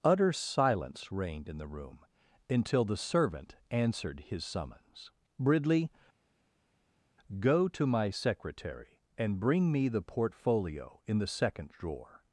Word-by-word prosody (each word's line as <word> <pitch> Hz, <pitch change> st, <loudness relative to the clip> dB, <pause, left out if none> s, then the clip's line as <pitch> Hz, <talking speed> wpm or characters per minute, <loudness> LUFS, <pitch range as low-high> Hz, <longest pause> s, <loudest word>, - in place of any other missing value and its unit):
Utter 190 Hz, -1 st, +6 dB
silence 135 Hz, -, 0 dB
reigned 85 Hz, -6 st, -6 dB
in 80 Hz, -, -9 dB
the 75 Hz, -1 st, -10 dB
room 75 Hz, -3 st, -13 dB, 0.4 s
until 125 Hz, 0 st, +3 dB
the 105 Hz, 0 st, -1 dB
servant 170 Hz, -, 0 dB
answered 120 Hz, -2 st, -1 dB
his -, -, -6 dB
summons. -, -, -9 dB, 0.3 s
"Bridley, 160 Hz, +3 st, +4 dB, 1.5 s
go 155 Hz, -, +5 dB
to 155 Hz, -5 st, -1 dB
my 110 Hz, -5 st, +2 dB
secretary 100 Hz, -, -5 dB, 0.2 s
and 105 Hz, -4 st, -1 dB
bring 165 Hz, -, +4 dB
me 135 Hz, -3 st, +2 dB
the 110 Hz, -3 st, -1 dB
portfolio 110 Hz, -6 st, -2 dB
in 110 Hz, -1 st, 0 dB
the 100 Hz, -2 st, 0 dB
second -, -, -2 dB
drawer." -, -, -10 dB
120 Hz, 125 wpm, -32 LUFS, 95-145 Hz, 1.5 s, Utter